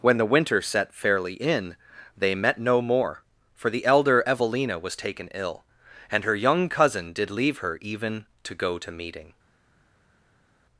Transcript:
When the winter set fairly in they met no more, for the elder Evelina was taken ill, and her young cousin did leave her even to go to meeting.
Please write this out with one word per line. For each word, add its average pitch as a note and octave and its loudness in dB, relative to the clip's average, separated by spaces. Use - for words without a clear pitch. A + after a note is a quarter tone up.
When A#2+ 4
the A2+ 4
winter A#2+ 2
set - -2
fairly F#2+ 0
in A2 -4
they G2 2
met G2+ 0
no B2 2
more, A#2+ 0
for - -4
the A2+ -4
elder C3+ 6
Evelina A#2+ 0
was F2 -8
taken F#2+ -8
ill, F#2 -6
and G#2+ -2
her G#2+ 2
young D3+ 2
cousin A2 0
did G2+ -2
leave B2+ -2
her E2+ -4
even G#2+ -6
to F#2+ -10
go F2 -2
to - -12
meeting. E2 -12